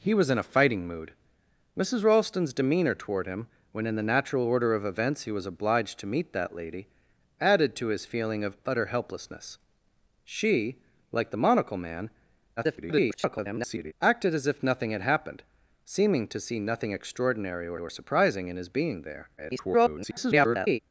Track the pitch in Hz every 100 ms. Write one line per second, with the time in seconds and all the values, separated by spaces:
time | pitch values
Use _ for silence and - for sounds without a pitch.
0 | 196 214 143 120 - 131 139 104 87 82
1 | 80 _ _ _ _ _ _ - 190 247
2 | 214 220 - 185 160 123 131 170 160 101
3 | - 98 92 95 117 _ _ 110 113 110
4 | 107 127 139 135 120 123 117 110 101 87
5 | 120 147 113 104 92 85 104 117 101 -
6 | 101 131 175 95 87 85 82 90 - _
7 | _ _ _ _ 175 202 139 - 117 101
8 | - 117 110 107 104 - - 123 107 123
9 | - 98 - - - - _ _ _ _
10 | _ _ - - 220 160 107 131 _ _
11 | _ 113 113 104 170 240 - 95 87 82
12 | 107 _ _ _ _ - 147 - - 180
13 | 131 - 160 - 101 110 117 87 78 -
14 | 196 233 185 160 131 143 135 123 113 107
15 | 104 151 - - _ _ _ _ - -
16 | 208 156 104 107 - 117 104 117 110 95
17 | - - 127 113 95 87 85 85 82 -
18 | - 147 190 98 90 90 87 131 170 92
19 | 76 69 - - - - 190 233 233 151
20 | - - 254 151 127 117 92 120 _